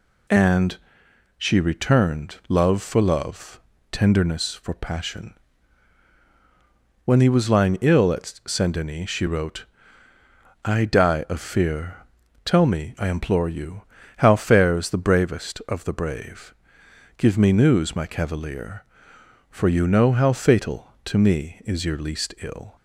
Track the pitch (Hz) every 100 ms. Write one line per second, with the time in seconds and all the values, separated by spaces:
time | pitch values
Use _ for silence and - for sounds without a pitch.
0 | _ _ _ 202 98 - 131 - _ _
1 | _ _ _ _ - 101 85 82 - 135
2 | 92 78 73 - _ 90 90 98 - 117
3 | 101 78 - - - - _ _ _ -
4 | 101 98 87 80 - - - 87 - 82
5 | - - - _ _ _ _ _ _ _
6 | _ _ _ _ _ _ _ _ _ _
7 | - 127 127 127 113 107 95 92 139 160
8 | 95 82 - - - - 90 82 78 78
9 | 92 - 87 80 78 - - _ _ _
10 | _ _ _ _ _ _ - 110 110 104
11 | 90 80 - 85 - - 85 78 85 90
12 | _ _ _ _ - 175 160 82 80 -
13 | 98 87 - 92 85 82 76 98 _ -
14 | - - 113 104 - 107 90 85 - 98
15 | 92 92 90 80 - - - 92 - 78
16 | 82 62 62 - - _ _ _ _ -
17 | _ _ 117 101 101 95 151 107 80 87
18 | 78 - 80 78 76 67 53 101 _ _
19 | _ - _ _ _ - 95 85 87 104
20 | 123 123 135 127 - 110 - - - _
21 | - 104 104 82 78 - - 87 85 76
22 | 76 80 - - - 50 - _